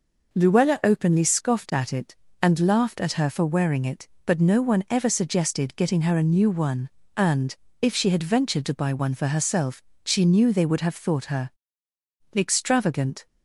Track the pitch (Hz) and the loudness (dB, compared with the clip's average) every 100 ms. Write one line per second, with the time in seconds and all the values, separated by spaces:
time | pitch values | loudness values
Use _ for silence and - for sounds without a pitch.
0 | _ _ _ 185 180 214 285 285 208 208 | _ _ _ 2 4 6 4 2 2 2
1 | 180 165 160 - - 233 - 139 127 131 | 2 2 0 -2 -2 -4 -2 -4 -4 -6
2 | - _ - - 180 160 175 214 240 - | -8 _ -20 -2 2 4 2 2 0 -4
3 | 165 - 147 - 160 175 175 139 127 131 | -6 -2 -2 -2 -2 0 0 -2 -4 -8
4 | - - - 165 170 214 254 202 - 247 | -16 -12 -4 2 4 2 2 -2 0 -2
5 | 247 - 170 190 165 - 135 - 175 175 | -2 -2 -2 -2 -2 -4 -6 -2 -2 0
6 | 165 170 160 175 214 170 151 127 131 - | 0 2 2 2 2 0 -2 -4 -8 -14
7 | - - 185 139 131 - - _ 247 - | -12 -2 0 0 -2 -8 -20 _ -2 0
8 | 208 175 160 233 269 156 139 147 139 135 | 0 0 0 -2 0 -4 -4 -4 -4 -2
9 | 135 135 139 156 - 185 131 - _ - | -4 -2 -2 -2 -2 -2 -2 -6 _ -14
10 | - - 175 185 240 190 160 156 170 - | -4 2 4 4 4 2 0 0 -2 -4
11 | - 147 - 139 131 _ _ _ _ _ | -4 -4 -2 -6 -6 _ _ _ _ _
12 | _ _ _ 208 185 - - 254 196 143 | _ _ _ -4 -2 -4 0 0 0 -2
13 | 135 - - _ | -4 -6 -18 _